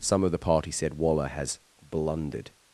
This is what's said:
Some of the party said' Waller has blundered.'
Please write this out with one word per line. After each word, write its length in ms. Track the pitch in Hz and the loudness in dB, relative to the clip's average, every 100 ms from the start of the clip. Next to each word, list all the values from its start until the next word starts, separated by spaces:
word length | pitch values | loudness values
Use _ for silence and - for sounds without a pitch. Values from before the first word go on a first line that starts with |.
Some 200 | - 98 | 2 2
of 80 | 95 | 2
the 80 | 82 | 0
party 320 | 90 80 85 | 4 2 2
said' 240 | - 78 73 | -4 -4 0
Waller 240 | 80 78 69 | 2 2 0
has 320 | 73 69 - _ _ | -4 -6 -8 _ _
blundered.' 680 | - 80 78 80 76 65 - _ _ | -8 -4 -2 -2 -4 -6 -10 _ _